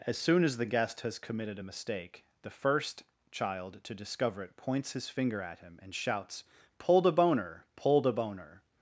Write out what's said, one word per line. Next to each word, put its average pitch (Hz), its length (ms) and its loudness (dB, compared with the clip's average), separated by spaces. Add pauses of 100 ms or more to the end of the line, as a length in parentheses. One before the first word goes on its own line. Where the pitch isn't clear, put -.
As 120 100 -2
soon 175 260 4
as 135 140 2
the 117 80 0
guest 113 360 0
has 113 180 -6
committed 107 400 -6
a 101 40 -10
mistake, 95 600 -8 (180)
the 104 80 -12
first - 540 0 (280)
Child 95 520 -4
to 117 100 -10
discover 101 500 -4
it - 120 -14
points 135 380 -4
his 131 160 -8
finger 117 320 -2
at 85 180 -10
him 85 220 -20
and 95 120 -16
shouts, - 500 -4 (340)
"Pulled 180 280 4
a 175 60 8
Boner, 139 540 2 (100)
Pulled 139 320 4
a 123 40 4
Boner!" 98 500 -6 (200)